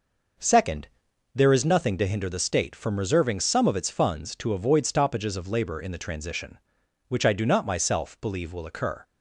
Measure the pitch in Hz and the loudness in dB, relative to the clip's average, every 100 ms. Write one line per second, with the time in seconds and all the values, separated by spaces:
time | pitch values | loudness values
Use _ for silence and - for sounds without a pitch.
0 | _ _ _ _ - 233 - 76 - _ | _ _ _ _ 4 4 4 -8 -10 _
1 | _ _ _ - 139 131 147 175 117 95 | _ _ _ 4 6 6 4 2 2 0
2 | 95 104 92 87 - 135 80 - 113 101 | 0 0 -4 -4 0 0 -2 -6 -4 -2
3 | 95 160 127 98 - 240 226 95 - - | 2 2 2 0 0 2 2 0 -4 0
4 | 131 78 85 - 117 98 110 156 - - | 0 0 -10 -6 -4 -2 2 2 2 0
5 | 143 110 104 92 90 117 90 80 90 85 | 0 0 -4 -6 -4 -4 -2 -6 -8 -8
6 | - 78 82 - - - _ _ _ _ | -8 -8 -6 -8 -10 -18 _ _ _ _
7 | _ 123 120 98 110 208 - 90 - 92 | _ 2 2 2 2 2 0 -2 0 -2
8 | 71 - 113 95 82 87 80 - 113 - | -4 -8 -6 -6 -8 -8 -10 -6 -6 -6
9 | - _ | -14 _